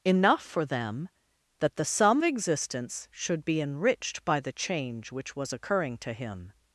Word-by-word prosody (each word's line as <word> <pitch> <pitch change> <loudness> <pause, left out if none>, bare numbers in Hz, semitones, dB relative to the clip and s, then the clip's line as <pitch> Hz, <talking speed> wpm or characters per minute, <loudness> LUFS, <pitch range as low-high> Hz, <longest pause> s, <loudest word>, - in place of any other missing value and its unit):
Enough 185 +1 +6
for 165 -2 -2
them 130 - -4 0.5
that 150 - +1
the 155 - -1
sum 215 - +6
existence 165 - -1
should 165 -4 -3
be 160 -1 +1
enriched 150 - 0
by 150 -2 +3
the 130 - -6
change 125 - -4
which 135 +2 -8
was 135 -2 -4
occurring 150 - -1
to 120 - -7
him. 105 -5 -10
145 Hz, 160 wpm, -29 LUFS, 125-185 Hz, 0.5 s, Enough